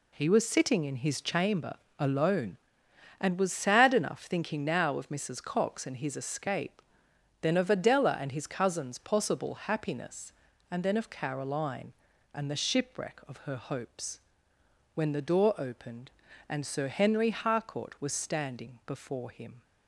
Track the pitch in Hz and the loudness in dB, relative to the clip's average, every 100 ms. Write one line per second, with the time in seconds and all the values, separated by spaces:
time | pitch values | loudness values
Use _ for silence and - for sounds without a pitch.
0 | _ - 147 220 - - 320 208 143 131 | _ -2 4 4 4 2 4 2 0 -2
1 | 151 135 - 170 202 196 127 - _ - | -2 -2 -2 0 2 0 -4 -12 _ -2
2 | 139 139 160 196 107 - _ _ _ _ | 0 2 2 2 -2 -10 _ _ _ _
3 | - - 190 175 185 - 214 214 254 247 | -20 -2 0 2 0 0 4 8 8 6
4 | 143 - - 175 156 151 143 170 160 139 | 0 -6 -4 -4 -2 -2 0 2 0 -2
5 | - 143 - 127 - 233 175 - - 127 | -6 -8 -6 -10 -4 -2 -2 -4 -10 -6
6 | 143 135 - - 196 190 131 _ _ _ | -6 -6 -8 -6 -2 -2 -4 _ _ _
7 | _ _ _ _ 160 175 185 202 196 277 | _ _ _ _ 2 2 4 4 6 6
8 | 214 139 139 135 - - 190 170 127 - | 4 2 -4 -6 -8 0 0 0 -6 -12
9 | - 214 - 151 143 127 - 220 - 123 | 0 0 2 -2 -2 -6 -4 -4 -2 -8
10 | 104 - - _ _ _ _ 180 180 214 | -8 -14 -16 _ _ _ _ -2 0 0
11 | 220 - 139 131 135 143 151 123 - _ | -2 -6 -4 -4 -4 -2 -2 -4 -12 _
12 | _ _ _ - 143 147 - 254 254 - | _ _ _ -6 -4 -2 2 2 0 -8
13 | - - - 131 - 127 - 135 113 - | -10 -12 -18 -14 -8 -8 -4 -6 -6 -10
14 | - - _ _ _ _ _ _ _ - | -10 -10 _ _ _ _ _ _ _ -2
15 | 156 147 139 180 214 202 131 120 127 117 | 0 0 2 4 4 2 -6 -8 -12 -14
16 | 127 _ _ - - 147 139 - 135 - | -16 _ _ -20 -6 -6 -4 -4 -4 4
17 | 208 220 226 202 226 220 - 123 110 - | 4 4 2 0 0 0 -2 -8 -8 -8
18 | 143 - - 160 139 120 117 123 - 139 | -6 -4 -4 -4 -4 -8 -14 -16 -12 -12
19 | - 131 120 - 117 120 _ _ | -8 -8 -8 -12 -16 -18 _ _